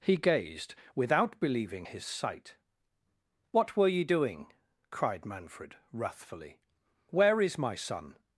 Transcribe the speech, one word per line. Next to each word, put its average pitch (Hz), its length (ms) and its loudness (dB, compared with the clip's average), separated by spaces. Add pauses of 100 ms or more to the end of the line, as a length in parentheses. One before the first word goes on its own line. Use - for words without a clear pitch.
He 190 160 4
gazed 104 560 0 (220)
without 151 440 2
believing 107 460 -2
his 90 220 -12
sight. - 500 -8 (960)
"What - 240 2
were 196 140 6
ye 180 160 2
doing?" 135 480 0 (380)
cried 101 340 -2
Manfred, 90 500 -12 (160)
wrathfully; 92 720 -10 (480)
"where 208 320 4
is 185 180 0
my 127 160 -2
son?" 78 420 -10 (220)